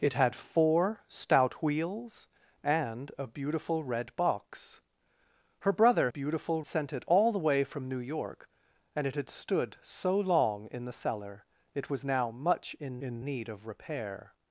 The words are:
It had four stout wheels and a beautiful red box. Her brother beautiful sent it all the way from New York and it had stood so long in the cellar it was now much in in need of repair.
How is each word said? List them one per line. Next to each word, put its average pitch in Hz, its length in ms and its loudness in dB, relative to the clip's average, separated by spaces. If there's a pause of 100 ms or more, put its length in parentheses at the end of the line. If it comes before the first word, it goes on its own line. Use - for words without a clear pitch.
It 143 120 2
had 127 220 4
four 165 720 2
stout - 540 2
wheels 170 640 -4 (360)
and 143 540 0
a 139 100 -4
beautiful 151 560 -2
red 120 320 -2
box. - 640 -2 (800)
Her 196 120 2
brother 190 380 6
beautiful 151 580 -2
sent 147 280 -2
it 131 140 -4
all 208 240 6
the 202 80 -2
way 143 240 4
from 131 240 -4
New 131 120 -4
York 123 500 -6 (460)
and 143 120 0
it 131 80 -2
had 143 140 -2
stood 139 540 -2
so - 360 0
long 127 520 2
in 123 140 -6
the 123 80 -8
cellar 104 520 -6 (280)
it 139 160 -4
was 135 140 -2
now 131 280 2
much 143 500 -2
in 131 220 -6
in 123 240 -6
need 131 240 -4
of 104 180 -8
repair. 110 680 -8 (180)